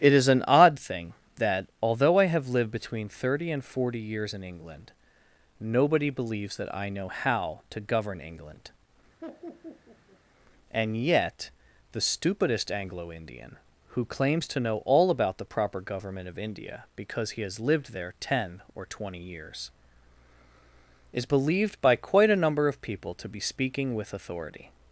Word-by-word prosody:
It 145 Hz, -1 st, +9 dB
is 135 Hz, -2 st, +7 dB
an 130 Hz, -1 st, +6 dB
odd 170 Hz, -5 st, +10 dB
thing 85 Hz, -6 st, -8 dB, 0.2 s
that, -, -, 0 dB
although 115 Hz, -, +4 dB
I 195 Hz, -, +8 dB
have 165 Hz, -7 st, 0 dB
lived 120 Hz, -3 st, +1 dB
between 110 Hz, -2 st, -7 dB
thirty 140 Hz, -, -2 dB
and 140 Hz, -3 st, -4 dB
forty 125 Hz, -2 st, -3 dB
years 110 Hz, -1 st, -6 dB
in 100 Hz, -2 st, -11 dB
England, 85 Hz, -4 st, -16 dB, 0.7 s
nobody 145 Hz, +7 st, +2 dB
believes 110 Hz, -7 st, -6 dB
that -, -, -7 dB
I 100 Hz, +1 st, -5 dB
know 100 Hz, -2 st, -8 dB
how -, -, -2 dB
to 110 Hz, -, -9 dB
govern 105 Hz, -3 st, -3 dB
England, 80 Hz, -1 st, -16 dB, 2.0 s
and 110 Hz, 0 st, -1 dB
yet 130 Hz, -, +1 dB, 0.4 s
the -, -, -6 dB
stupidest -, -, +1 dB
Anglo 90 Hz, -4 st, -7 dB
Indian, 80 Hz, -7 st, -16 dB, 0.3 s
who 120 Hz, -1 st, -4 dB
claims 145 Hz, +8 st, 0 dB
to 135 Hz, -, -3 dB
know 110 Hz, -2 st, -1 dB
all 170 Hz, +7 st, +6 dB
about 95 Hz, -, 0 dB
the -, -, -12 dB
proper 105 Hz, -3 st, -2 dB
government 95 Hz, -2 st, -9 dB
of -, -, -16 dB
India 105 Hz, 0 st, -10 dB
because 110 Hz, -2 st, -6 dB
he 115 Hz, -, -8 dB
has 100 Hz, +1 st, -7 dB
lived 145 Hz, +3 st, 0 dB
there 90 Hz, -1 st, -8 dB
ten 105 Hz, -10 st, -2 dB
or -, -, -12 dB
twenty 95 Hz, -4 st, -10 dB
years, 80 Hz, -9 st, -11 dB, 1.4 s
is 125 Hz, -, -4 dB
believed 160 Hz, +11 st, +1 dB
by -, -, +7 dB
quite 205 Hz, +3 st, +5 dB
a 210 Hz, -, +6 dB
number 150 Hz, -4 st, +3 dB
of 140 Hz, -, -4 dB
people 100 Hz, -5 st, -8 dB
to -, -, -12 dB
be 105 Hz, +1 st, -12 dB
speaking 130 Hz, +2 st, -2 dB
with 105 Hz, -2 st, -7 dB
authority. 85 Hz, -5 st, -10 dB
110 Hz, 155 wpm, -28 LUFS, 95-140 Hz, 2.0 s, odd